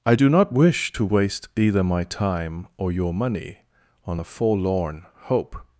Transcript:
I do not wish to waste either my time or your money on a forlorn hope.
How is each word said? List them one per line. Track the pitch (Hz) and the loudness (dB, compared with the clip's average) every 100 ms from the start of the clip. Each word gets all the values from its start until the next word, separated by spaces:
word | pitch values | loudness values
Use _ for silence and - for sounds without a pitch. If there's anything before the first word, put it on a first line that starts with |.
I | - | 2
do | 117 139 | 4 6
not | 170 196 | 4 2
wish | 123 170 - - | 4 4 2 -6
to | - | -4
waste | 101 101 98 - - - | 0 2 0 -4 -8 0
either | 107 98 | 2 2
my | 92 87 | 2 0
time | 87 - 98 87 82 82 85 - | -4 -4 -2 -2 -6 -10 -12 -6
or | 92 | -4
your | 90 87 | -2 -2
money | 87 127 95 - 90 _ _ _ _ | -2 -4 -4 -8 -16 _ _ _ _
on | - 85 | -8 -8
a | 82 | -8
forlorn | - 113 104 92 92 82 78 85 _ - | -2 0 0 0 0 -2 -8 -18 _ -4
hope. | 127 - - - | -4 -4 -14 -18